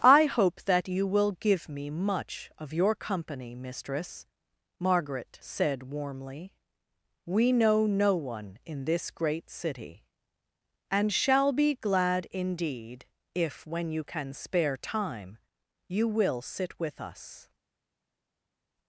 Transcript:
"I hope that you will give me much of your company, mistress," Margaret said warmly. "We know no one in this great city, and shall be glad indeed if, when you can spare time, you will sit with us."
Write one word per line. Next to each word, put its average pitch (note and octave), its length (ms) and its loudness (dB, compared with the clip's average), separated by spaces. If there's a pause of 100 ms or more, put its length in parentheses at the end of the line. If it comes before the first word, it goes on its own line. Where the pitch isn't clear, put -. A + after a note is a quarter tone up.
"I D4 220 10
hope G3+ 380 2
that F3+ 240 2
you F#3+ 180 0
will G3+ 280 2
give G3 360 0
me C#3+ 220 -6
much F3+ 640 -4
of D3+ 160 -8
your F#3+ 220 2
company, C3+ 580 -6
mistress," C3 720 -8 (540)
Margaret E3 600 0
said C#3 420 -2
warmly. C#3 720 -8 (680)
"We A3 260 4
know A3 340 4
no G3+ 300 4
one A2+ 500 -6
in C#3 200 -6
this D#3+ 260 0
great D#3+ 380 -4
city, G#2+ 560 -8 (840)
and G#3 220 2
shall C#4 400 4
be D4 240 2
glad F#3 520 0
indeed D#3 800 -4 (280)
if, E3 320 -2
when E3 240 -4
you D#3 140 -4
can C#3 280 -8
spare D3+ 440 -2
time, A2+ 600 -6 (520)
you G#3+ 180 0
will G3 340 2
sit - 380 -6
with D3+ 220 -4
us." - 480 -14 (1400)